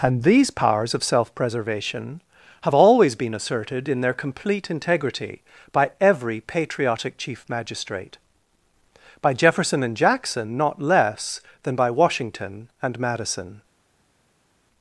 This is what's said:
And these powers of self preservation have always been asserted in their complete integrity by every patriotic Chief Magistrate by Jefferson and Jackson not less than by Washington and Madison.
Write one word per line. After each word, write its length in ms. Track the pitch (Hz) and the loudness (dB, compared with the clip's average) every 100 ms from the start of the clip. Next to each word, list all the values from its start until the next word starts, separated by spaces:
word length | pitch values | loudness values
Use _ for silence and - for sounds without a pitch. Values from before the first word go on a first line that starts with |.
And 220 | 131 127 | 2 4
these 260 | 143 247 269 | 6 6 4
powers 460 | - 117 107 120 | 2 2 2 -2
of 80 | 127 | -4
self 300 | - 131 113 | 0 0 0
preservation 840 | - 123 117 107 104 - 120 113 156 _ _ - _ | -2 -4 -2 -4 -4 -6 -8 -10 -14 _ _ -20 _
have 140 | 170 | 0
always 420 | 143 190 247 165 113 | 6 8 8 4 2
been 180 | 120 | -4
asserted 540 | 110 - 123 107 131 135 | -4 -4 -6 -4 -6 -4
in 120 | 127 | 0
their 140 | 123 | 0
complete 560 | 123 143 - - 202 - | -2 -8 -6 -4 -4 -4
integrity 720 | 160 175 175 139 - 104 98 _ - - | -6 0 0 0 -6 -10 -12 _ -20 -2
by 180 | - - - | 2 2 4
every 400 | 190 160 117 110 | 4 4 -2 -6
patriotic 800 | - 175 151 - 131 113 135 - | -4 -4 -4 -2 0 0 -6 -10
Chief 260 | - 120 - | -10 -10 -8
Magistrate 720 | 120 110 110 - 101 98 - _ _ _ _ _ _ _ _ - - | -8 -6 -12 -8 -10 -10 -20 _ _ _ _ _ _ _ _ -20 -2
by 120 | 147 | -2
Jefferson 500 | 123 165 160 170 156 | 4 4 4 -2 -2
and 140 | 123 110 | -2 2
Jackson 580 | 170 262 - 123 107 120 | 2 2 -4 -8 -6 -2
not 260 | 147 - | -2 -2
less 600 | 147 180 107 107 - - _ _ | 2 2 2 -2 -12 -12 _ _
than 120 | 143 127 | -6 0
by 140 | 123 | 0
Washington 800 | 120 170 - 117 - 98 101 117 _ | 2 2 2 -8 -8 -12 -12 -18 _
and 160 | 135 113 | -6 -4
Madison. 640 | 123 117 107 - 90 104 _ _ _ _ _ _ _ _ _ _ _ _ | -4 -4 -6 -8 -10 -16 _ _ _ _ _ _ _ _ _ _ _ _